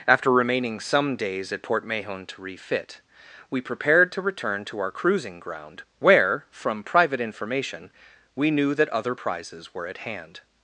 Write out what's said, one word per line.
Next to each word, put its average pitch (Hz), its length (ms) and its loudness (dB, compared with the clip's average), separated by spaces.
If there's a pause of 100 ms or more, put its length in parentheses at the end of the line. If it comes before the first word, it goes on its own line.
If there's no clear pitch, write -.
After 127 240 4
remaining 123 480 0
some 143 360 0
days 95 360 -6
at 101 120 -8
Port 110 240 -2
Mahon 101 420 -8
to - 140 -16
refit, - 600 -8 (500)
we 131 100 -2
prepared 156 520 4
to 196 80 -4
return 113 440 -4
to 110 140 -8
our 95 120 -2
cruising 131 480 0
ground, 80 440 -12 (160)
where, 131 520 6
from 107 320 -4
private 143 380 2
information, 107 720 -6 (440)
we 151 160 2
knew 143 240 2
that 151 140 2
other 113 260 -2
prizes 85 600 -6
were 87 140 -8
at 92 120 -10
hand. 90 420 -12 (240)